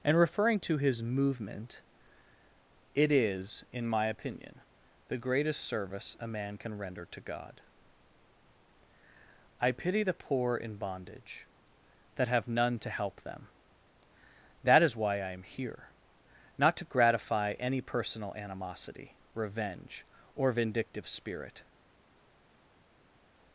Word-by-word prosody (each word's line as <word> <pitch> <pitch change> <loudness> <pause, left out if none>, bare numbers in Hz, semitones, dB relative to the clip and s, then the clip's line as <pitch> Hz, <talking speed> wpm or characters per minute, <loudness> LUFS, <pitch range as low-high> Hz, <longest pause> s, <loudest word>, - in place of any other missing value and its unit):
And 150 +3 +5
referring 205 +6 +5
to 160 -3 +1
his 135 -5 +2
movement: 125 -3 -2 1.1
"It 150 +1 +5
is, 105 -7 +2
in 120 -1 -4
my 110 -1 +2
opinion, 110 - -7 0.5
the - - -2
greatest 135 +5 0
service 100 -1 -2
a 115 - -7
man 105 -2 -6
can 110 0 -8
render 90 -4 -8
to - - -12
God." - - -10 2.0
"I 125 +1 +4
pity 180 - 0
the 195 -4 +2
poor 125 -6 0
in 110 -3 -6
bondage 95 -3 -9 0.7
that 125 -2 +1
have 125 0 +2
none 120 0 +2
to - - -4
help 100 -2 -4
them; - - -12 1.1
that 155 - +10
is 150 -8 +4
why 105 -3 +1
I 95 -2 -3
am 90 0 -12
here; 125 +5 -9 0.7
not - - +6
to - - -4
gratify 115 -3 +4
any 125 +1 0
personal 110 -4 -3
animosity, 95 -3 -8 0.2
revenge, 105 -3 -6 0.3
or 130 -1 +2
vindictive 115 -1 -1
spirit. - - -5
115 Hz, 120 wpm, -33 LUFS, 105-130 Hz, 2.0 s, that